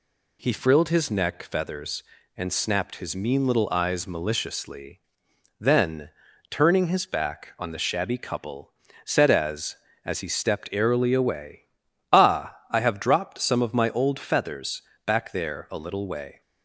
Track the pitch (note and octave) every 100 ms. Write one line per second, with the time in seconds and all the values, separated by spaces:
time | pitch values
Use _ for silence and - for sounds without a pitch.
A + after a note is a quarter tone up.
0 | _ _ _ _ B2+ A2 C3 C#3+ E3 E3
1 | D3+ G2+ F2 - - E2 D#2 D2+ D2 -
2 | _ - _ - F#2 - - G2+ - -
3 | E2+ F#2 G#2+ C#3 C3 A#2 G#2+ F2 F2+ F2+
4 | F#2+ E2+ F2+ A#2 - - - C#2+ C#2 -
5 | _ _ _ _ _ _ G#2+ D3 E2+ D#2
6 | D2 _ _ _ _ - D#3 F#3+ E3+ F#3
7 | - D#2 D2+ D2 - - E2+ D#2 - F2+
8 | F2+ B2 - D#2+ D2+ C#2+ - _ _ -
9 | - - D3 F#2+ D2+ D2+ - - _ _
10 | F#2+ E2+ F2+ - - G#2 - G2+ A2+ B2
11 | B2 C3 B2+ D2+ D2 D2 _ _ _ _
12 | _ F#3+ D3 D#2 - - _ A#2 A#2 G2+
13 | A#2+ D#3 G3 - - B2 A#2+ B2 A2+ A2+
14 | C3+ C3+ - D3 F#2+ C#2+ - - _ _
15 | - A2 - F#2+ D#2+ D2 - F2+ D#2+ G2
16 | G2+ D2+ C#2 - _ _